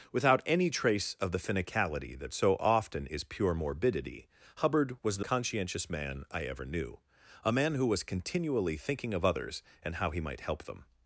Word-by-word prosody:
Without 130 +1 +6
any 175 +3 +4
trace 105 - +2
of 95 -2 -2
the 95 - 0
finicality 90 - -1
that - - -10
so 95 - +4
often 110 -10 +2
is - - -5
pure 90 -4 0
morbidity, 75 - -2 0.3
Hubbard 150 -5 +3
was 105 -2 0
the 100 - -3
conscientious 100 -7 -1
man 70 -4 -5
I - - -3
ever 65 0 -6
knew, 65 - -5 0.4
a 110 - +4
man 145 +4 +3
who 130 -1 +2
was 105 -5 +2
continually 95 - -1
thinking 125 -6 -3
of 90 - -2
others - - +1 0.2
and 85 +3 -5
how 85 -2 0
he 85 +2 -3
might 75 -5 -6
help - - -5
them. - - -13
100 Hz, 185 wpm, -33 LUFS, 85-125 Hz, 0.4 s, Without